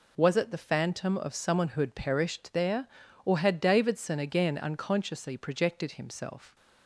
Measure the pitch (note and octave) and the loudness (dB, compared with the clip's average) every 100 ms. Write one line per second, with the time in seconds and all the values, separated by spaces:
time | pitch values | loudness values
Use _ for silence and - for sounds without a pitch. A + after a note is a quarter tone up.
0 | _ - E3+ F#3+ - E3 - D#3 D#3+ - | _ 4 4 4 0 -8 0 2 2 0
1 | F#3+ F#3+ C#3+ - - F3 E3 D3+ C3+ - | -2 -2 -4 -4 0 2 0 0 -2 -2
2 | C#3+ C3+ E3+ - - E3 F3 A3 B3+ - | -2 0 0 -4 -6 -2 0 -2 -6 -18
3 | - - - F3+ G3 E3+ F#3 G#3 A3+ G3+ | -20 -8 0 4 2 2 4 4 4 -2
4 | - D3+ C#3+ F3 F3 C#3+ D3+ D3+ - G3+ | -4 -4 0 2 2 0 -4 -6 0 -2
5 | - D#3 - B2+ - C3 E3+ - D3+ - | -2 -8 -8 -8 -8 -2 -2 0 -8 -8
6 | B2 - - - - _ _ _ | -14 -10 -12 -12 -20 _ _ _